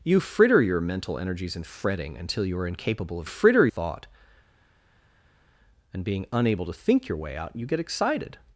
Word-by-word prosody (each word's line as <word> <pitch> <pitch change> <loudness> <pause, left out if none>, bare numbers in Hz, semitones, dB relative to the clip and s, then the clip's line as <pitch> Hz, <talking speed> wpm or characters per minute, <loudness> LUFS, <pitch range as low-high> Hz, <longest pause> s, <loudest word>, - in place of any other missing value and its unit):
You 185 +3 +5
fritter 220 +6 +6
your 90 -5 0
mental 90 +2 -4
energies 90 -1 -5
in 85 - -8
fretting 85 -3 -5
until 90 +4 -3
you 90 -2 -3
are 90 -1 -3
incapable 90 -1 -5
of 80 - -10
fritter 220 - +6
thought, 85 -8 -5 1.9
and 95 0 -7
being 95 -1 -4
unable 115 -6 +1
to 85 - -8
think 260 +4 +2
your - - -4
way 75 -1 -8
out 80 +6 -9
you 115 - -7
get 160 +6 -2
excited. 295 - -2
95 Hz, 175 wpm, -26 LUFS, 85-120 Hz, 1.9 s, fritter